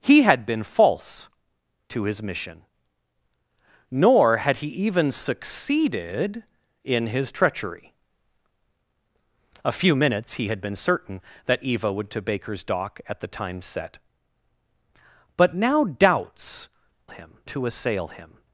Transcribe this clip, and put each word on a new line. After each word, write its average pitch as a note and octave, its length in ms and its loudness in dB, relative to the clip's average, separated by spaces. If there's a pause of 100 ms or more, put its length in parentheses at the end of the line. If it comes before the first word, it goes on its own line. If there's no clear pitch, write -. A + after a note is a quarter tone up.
He C#4+ 220 8
had C3+ 220 6
been A2 180 -2
false - 640 2 (600)
to A2+ 140 -4
his G2+ 180 -4
mission. F2 420 -10 (1300)
Nor C#3 480 6
had C3+ 200 0
he D3 100 -8
even F3 440 0
succeeded E3 1300 -4 (400)
in A#2 240 0
his B2+ 240 -4
treachery. - 640 -2 (1700)
A B2+ 80 0
few F3 240 2
minutes B2+ 380 0
he A2+ 140 -4
had G#2 120 -4
been G2+ 160 -6
certain G2 460 -4 (240)
that B2+ 180 0
Eva A2 300 -2
would G2+ 160 -6
to A2 120 -6
Baker's G#2 400 -6
dock G2 460 -6
at - 120 -8
the A2 80 -8
time F#2 340 -8
set, - 360 -10 (1400)
but F3 200 4
now C4+ 280 2
doubts D#3+ 840 0 (400)
him - 400 -20
to C3+ 180 -4
assail G#2+ 420 -2
him. E2 320 -20 (140)